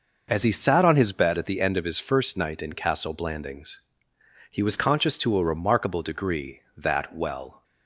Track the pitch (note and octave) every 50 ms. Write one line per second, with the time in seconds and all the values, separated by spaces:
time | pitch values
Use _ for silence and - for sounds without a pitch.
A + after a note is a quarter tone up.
0 | _ _ _ _ _ - A#2 G2+ - A2+ G2+ - - C#3+ C3+ E3+ F#3 E3+ D#3 D3
1 | A#2+ G2+ G2 - F#2 E2+ E2+ E2 D#2+ - G2 F#2+ F#2 F#2+ F#2+ F#2 E2+ F2 E2 -
2 | - - C3+ C3+ B2+ - - F#2 E2+ D#2 D#2 D#2+ D#2+ D#2 D2+ - - F2 D#2 -
3 | - D#2+ D#2 - E2+ E2 D#2 D2+ D2 C2+ C#2 C#2+ C#2+ - - - _ _ _ _
4 | _ _ _ _ _ _ _ - - _ _ - G2+ G#2 G#2 - - B2+ D3 D3
5 | - D#3+ - - - B2 G#2 F#2+ F2 E2 D#2 D#2+ F2 G2+ A#2 A#2 - G2 F2+ E2+
6 | D#2 - D#2 - G2 F#2+ E2+ D2+ C#2 C2+ C2 _ _ _ _ - D2+ D#2 D2 C#2+
7 | - - - D#2+ E2 D2+ C2+ C2 C2 B1+ - _ _ _ _ _ _